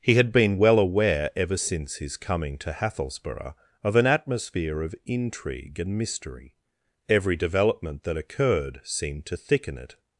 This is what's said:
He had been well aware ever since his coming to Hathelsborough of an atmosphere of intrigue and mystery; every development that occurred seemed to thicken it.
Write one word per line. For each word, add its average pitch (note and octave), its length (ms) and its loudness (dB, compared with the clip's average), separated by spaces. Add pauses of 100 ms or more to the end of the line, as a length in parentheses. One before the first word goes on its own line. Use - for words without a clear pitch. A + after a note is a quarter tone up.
He A#2+ 140 6
had A#2+ 160 4
been G#2 280 4
well A2 220 8
aware F#2 560 2
ever F#2 220 -2
since D#2+ 420 -6
his C#2+ 220 -8
coming D2+ 400 -4
to - 140 -8
Hathelsborough - 840 -6 (280)
of G#2 140 2
an A#2+ 100 6
atmosphere F#2+ 760 -2
of D#2+ 120 -6 (120)
intrigue D2+ 760 -6
and F#2 160 -4
mystery; C2 580 -8 (540)
every F#2+ 280 4
development F2 680 0
that D#2+ 140 -2
occurred D#2 680 -2
seemed D2+ 400 -6
to - 140 -6
thicken G2+ 400 -2
it. - 180 -18 (240)